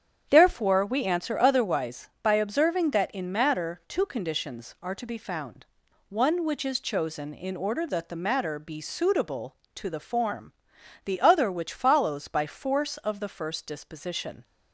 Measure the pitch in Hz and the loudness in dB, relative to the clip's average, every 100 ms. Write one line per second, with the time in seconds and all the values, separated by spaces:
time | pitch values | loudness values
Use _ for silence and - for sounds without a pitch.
0 | _ _ _ 294 349 - 202 190 202 269 | _ _ _ 8 8 6 2 2 2 -2
1 | 190 175 - 226 247 262 208 151 123 - | 0 -2 -2 4 6 6 2 0 -2 -8
2 | - _ 220 214 208 269 330 349 330 220 | -18 _ 2 2 2 2 2 2 2 2
3 | 185 196 180 196 277 214 165 170 _ - | 0 -4 -4 0 0 0 -4 -8 _ -2
4 | 392 240 165 151 - 120 - - 175 196 | -2 -2 -2 -4 -6 -10 -14 -10 -6 -6
5 | 220 233 - 170 135 92 - _ _ _ | -6 -8 -6 -6 -6 -12 -20 _ _ _
6 | _ 202 269 349 311 294 269 254 - 190 | _ 0 2 2 0 -2 -4 -4 -2 -2
7 | 160 151 147 151 190 185 190 254 330 170 | -2 -4 -10 -8 -6 -4 -2 -2 -2 -4
8 | - 170 185 269 185 151 156 156 - - | -4 -6 -2 -2 -2 -6 -8 -10 -8 0
9 | 185 190 170 131 120 _ _ - 190 156 | 2 2 0 -6 -8 _ _ -8 -6 -6
10 | - 240 226 123 110 _ _ _ - - | -4 -2 -2 -4 -10 _ _ _ -20 -12
11 | - 190 285 359 220 180 165 - 254 294 | -6 4 6 6 2 0 -6 0 4 4
12 | 180 143 - 151 151 - 269 269 294 - | 2 -2 -4 -4 -4 -4 0 0 0 -4
13 | 214 208 202 - 156 160 - 147 - 147 | -4 -4 -8 -6 -6 -6 -8 -12 -10 -10
14 | 180 170 151 - - _ _ | -6 -6 -8 -12 -20 _ _